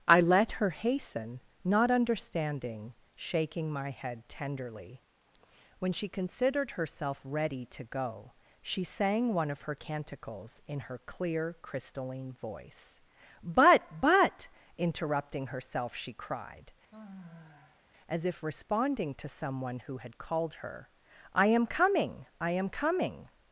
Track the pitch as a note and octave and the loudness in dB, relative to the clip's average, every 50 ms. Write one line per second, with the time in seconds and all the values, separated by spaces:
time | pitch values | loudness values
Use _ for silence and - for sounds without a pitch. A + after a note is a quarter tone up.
0 | _ - E3 F3 F3 E3 F3+ F#3+ A3 - - - G#3+ F#3 D#3 - - A#3 C4+ C#4 | _ 8 8 8 10 8 8 6 6 4 0 0 0 0 0 0 0 0 0 0
1 | - - - - - A2+ A#2+ B2+ - - _ _ - F3 G3+ G#3+ A#3 B3 B3 B3 | -4 -6 -6 -6 -6 -6 -10 -12 -14 -18 _ _ 0 4 4 6 6 6 6 4
2 | A#3+ A#3 A#3 A3 - - - E3+ D#3 D3+ D3 C3+ C3 A#2+ A2+ G#2+ G#2+ A#2+ - - | 4 2 0 -2 -2 -4 -2 -2 0 0 -2 -2 -4 -6 -6 -8 -10 -12 -14 -16
3 | _ _ _ - - - - D#3+ D#3+ D#3 - F3 D#3+ D#3 D3+ C#3 C3+ C#3 C3+ - | _ _ _ -12 -8 -2 0 0 0 0 -2 -4 -4 -2 -2 -4 -4 -6 -8 -6
4 | - B2+ B2 A#2 A#2 - - - D3+ C#3 C#3+ C3 B2+ A#2+ A2 G#2 F2+ F#2 B2+ - | -6 -6 -6 -6 -10 -14 -10 -6 -4 -4 -4 -4 -6 -8 -10 -12 -12 -14 -16 -18
5 | _ _ _ _ _ _ _ - - _ _ - - _ _ _ F3+ F#3 F3+ - | _ _ _ _ _ _ _ -20 -20 _ _ -20 -20 _ _ _ -2 -2 0 -2
6 | G#3+ F3+ - G3 F#3 F3+ - - B3 C4+ C4 C#4+ C#4 A#3 - - E3 - - - | -4 -4 -4 -4 -4 -4 -2 2 2 2 2 2 -2 -2 -2 -4 -4 -4 -4 -4
7 | D3+ C#3 C#3 - - C3+ C#3 D3+ D#3 D#3 C#3+ B2+ B2 _ - - B2 A2 - C3+ | -4 -4 -4 -4 -6 -4 -2 0 0 0 -2 -4 -8 _ -10 -12 -10 -6 -4 -4
8 | C3 A#2+ G#2+ G#2 G#2+ B2 _ _ _ _ _ _ - - - G3 F3+ - - - | -4 -4 -6 -10 -16 -18 _ _ _ _ _ _ -8 -4 -4 -4 -4 -4 -2 0
9 | G3+ G3 G3+ A3+ B3 A#3+ G#3 E3+ D#3 D3 C#3+ - - - D3 _ - - D#3 D3+ | 0 2 2 2 2 2 2 0 0 0 -4 -6 -6 -6 -6 _ -6 -6 -6 -6
10 | D3 - C#3+ - - - A2 G2 G2+ A2+ - - - - C#3+ C#3 - - B2+ A#2+ | -6 -8 -10 -12 -10 -10 -10 -10 -12 -14 -16 -18 -12 -8 -8 -8 -6 -8 -12 -12
11 | _ - - - F3+ E3+ E3 D#3+ D#3+ E3 E3+ - - - - C3 - - - C#3 | _ -16 -6 -4 -2 -2 0 0 -2 -4 -6 -10 -12 -8 -8 -8 -8 -8 -8 -8
12 | C3 C3 C3 C3+ C3 C3 B2+ _ - A2 G2 C#2+ B1 - - - - - - - | -6 -6 -6 -6 -8 -10 -10 _ -8 -8 -8 -8 -12 -16 -18 -18 -16 -18 -18 -20
13 | _ _ _ _ - - - - - F3 D#3+ - C#4 F4 E4+ - - - D#3 D#3+ | _ _ _ _ -20 -20 -20 -12 -10 0 4 8 10 10 10 8 6 -2 -6 2
14 | B3+ D4 F4+ G4 F4 - - - - - - - - - - - F3+ E3+ D#3 - | 4 6 8 8 6 4 2 -6 -16 -16 -16 -20 -20 -20 -4 0 0 0 0 -2
15 | E3+ D3 D3 C#3+ - - - C#3+ C3+ B2 B2 B2+ - - - C#3 B2 A#2 - - | -2 0 0 -2 -2 -4 -6 -6 -6 -6 -6 -8 -8 -6 -4 -4 -4 -4 -6 -10
16 | - C3 A#2 - - - C#3 A#2+ G#2 - - - C#3 - - _ _ _ G#3+ A3 | -10 -10 -12 -12 -8 -8 -8 -8 -8 -14 -16 -18 -20 -20 -20 _ _ _ -18 -16
17 | A3 G3 F#3+ F#3+ F3+ E3 E3 E3 D#3+ D#3 D3+ C#3+ C#3+ - _ _ _ _ _ - | -16 -14 -14 -16 -16 -16 -18 -18 -20 -20 -20 -20 -20 -20 _ _ _ _ _ -20
18 | _ - D#3+ E3+ D#3+ F3+ F3 - - D#3 - - - - G#3+ G#3+ B3+ C#4+ C#4 A#3+ | _ -4 -4 -2 -2 -2 -4 -2 -6 -6 -6 -6 -4 -2 0 2 2 0 0 0
19 | F3 D3 C3+ - - D3 - - D#3+ C#3 C3+ C3 C3 B2 B2 B2 - - C3+ B2+ | -2 -4 -4 -6 -10 -10 -8 -6 -4 -4 -2 -2 -2 -4 -4 -6 -6 -8 -10 -8
20 | - A#2+ - _ - - E3+ D#3+ E3 D#3 - - - - - - - _ _ _ | -10 -14 -14 _ -6 -2 0 0 0 -2 -4 -10 -12 -10 -10 -12 -16 _ _ _
21 | _ _ - - - - - - G3 G#3 A3+ A#3 A#3 - - - F4 G4 G4+ E4 | _ _ -20 -20 -20 -2 2 4 4 6 6 4 4 0 4 4 4 6 6 4
22 | F#3 A2+ - - B2+ - _ _ D#3+ E3+ F3 F#3 F#3+ F#3+ - - C#4+ D#4 F4+ F#4 | 2 0 -4 -12 -16 -18 _ _ -2 0 0 0 -2 -2 -4 -2 0 0 2 2
23 | A#3 B2+ - - - - _ _ _ _ | 0 -2 -4 -8 -16 -18 _ _ _ _